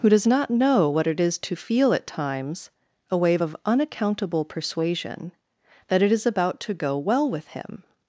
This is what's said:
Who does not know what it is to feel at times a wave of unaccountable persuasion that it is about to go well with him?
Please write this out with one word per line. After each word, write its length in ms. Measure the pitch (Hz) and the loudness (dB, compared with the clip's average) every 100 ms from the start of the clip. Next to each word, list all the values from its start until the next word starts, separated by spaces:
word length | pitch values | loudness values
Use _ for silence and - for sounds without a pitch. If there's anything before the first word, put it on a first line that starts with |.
Who 80 | 220 | 6
does 160 | 208 | 6
not 240 | 226 262 277 | 4 2 2
know 400 | 233 269 254 147 | 2 4 4 4
what 160 | 151 | 2
it 140 | 160 156 | 0 0
is 180 | 175 170 | 0 -2
to 180 | - | -8
feel 380 | 175 - 233 269 | -10 -2 2 2
at 140 | 170 - | 2 -2
times 640 | - 143 135 135 170 - _ _ _ _ | -6 -4 -4 -6 -10 -14 _ _ _ _
a 60 | 180 | 0
wave 260 | 175 170 | 2 2
of 120 | 165 156 - | 0 -4 -2
unaccountable 800 | 247 302 - 208 208 180 165 151 | 0 -2 -2 -2 -2 -2 -2 -4
persuasion 880 | - - - 165 170 - - 175 _ _ _ _ _ _ | -6 -6 -4 -2 -4 -8 -10 -12 _ _ _ _ _ _
that 120 | 185 | 2
it 80 | 202 | 4
is 160 | 220 240 | 2 0
about 320 | 202 180 - | 0 -2 -4
to 120 | - | -8
go 220 | 180 143 139 | -4 -2 -2
well 340 | 151 254 294 | 0 0 0
with 180 | 156 - | -4 -8
him? 360 | - - - _ _ | -14 -12 -16 _ _